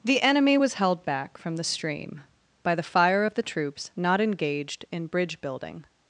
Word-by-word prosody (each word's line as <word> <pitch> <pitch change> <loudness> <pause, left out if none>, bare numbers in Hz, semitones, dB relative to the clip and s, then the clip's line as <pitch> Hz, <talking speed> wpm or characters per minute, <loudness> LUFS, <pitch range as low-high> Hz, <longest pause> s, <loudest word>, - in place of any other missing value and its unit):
The 255 +2 +4
enemy 280 +1 +6
was 275 -3 +3
held 180 -3 +1
back 140 -3 -4
from 165 -1 -7
the 170 - -5
stream 155 -2 -4 0.4
by 175 - +2
the 170 0 -3
fire 185 +5 +4
of 215 0 0
the 235 - -1
troops 150 -8 -6
not 180 +2 +2
engaged 155 -9 -2
in 165 -1 -6
bridge 175 0 -3
building. 85 - -10
175 Hz, 185 wpm, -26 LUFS, 155-210 Hz, 0.4 s, enemy